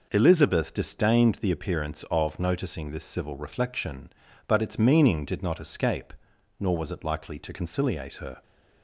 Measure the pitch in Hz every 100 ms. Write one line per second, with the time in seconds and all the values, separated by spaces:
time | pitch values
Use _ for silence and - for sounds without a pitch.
0 | _ 104 127 170 123 87 76 - 92 -
1 | 107 117 120 101 101 85 - 82 76 73
2 | - 82 78 73 90 90 92 - 76 76
3 | - - 73 71 73 - 127 - - 67
4 | - _ _ - - 107 107 - 113 160
5 | 143 80 76 90 92 76 - - 127 78
6 | - - _ _ _ _ 95 85 76 80
7 | 78 78 - 73 - - 85 - 139 80
8 | 69 - 71 65 _ _ _ _